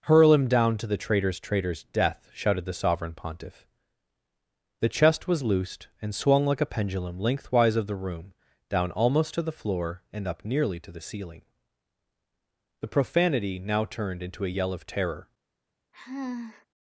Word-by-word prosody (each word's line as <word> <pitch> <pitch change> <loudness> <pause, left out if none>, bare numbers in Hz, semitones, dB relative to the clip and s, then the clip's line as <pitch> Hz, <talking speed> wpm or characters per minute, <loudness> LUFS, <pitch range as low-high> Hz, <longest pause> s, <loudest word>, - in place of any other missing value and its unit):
"Hurl 155 0 +10
him 140 -3 +5
down 115 -3 +3
to 115 - -5
the 105 -1 0
traitor's 95 -3 0
traitor's 90 -7 -2
death!" - - -1
shouted 95 -4 0
the 90 - -4
Sovereign 85 -1 -1
Pontiff. 80 0 -12 1.1
The 115 - +2
chest 155 +6 +4
was 170 -6 +1
loosed, 95 -5 -2
and 105 -1 -5
swung 140 +5 +5
like 140 +1 +1
a - - +4
pendulum 95 -7 -4
lengthwise 120 0 +3
of 115 -2 +1
the 105 0 -4
room, 95 -1 -8 0.3
down 90 +1 0
almost 145 - +2
to 170 - 0
the 160 - -3
floor 90 - -4
and 105 -2 -7
up 90 -1 -6
nearly 120 - -1
to 85 - -16
the 85 -1 -13
ceiling. 85 -5 -10 1.4
The - - -7
profanity 130 - +1
now 105 +3 0
turned 95 -5 -6
into 90 +3 -8
a 90 -1 -3
yell 95 0 -1
of 90 - -8
terror. - - -4
105 Hz, 160 wpm, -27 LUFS, 90-125 Hz, 1.4 s, Hurl